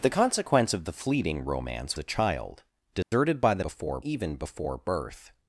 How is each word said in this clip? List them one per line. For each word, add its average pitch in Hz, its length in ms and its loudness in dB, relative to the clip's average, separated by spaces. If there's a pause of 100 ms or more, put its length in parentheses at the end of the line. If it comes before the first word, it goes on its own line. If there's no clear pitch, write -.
The 135 80 4
consequence 180 640 4
of 87 120 -4
the 82 80 -6
fleeting 82 520 0
romance 64 540 -4
a 73 60 -6
child, 69 580 -2 (320)
deserted 131 460 2
by 110 140 6
the 95 100 0
before - 440 -4
even 101 340 -4
before 67 400 -6
birth. - 560 -4 (160)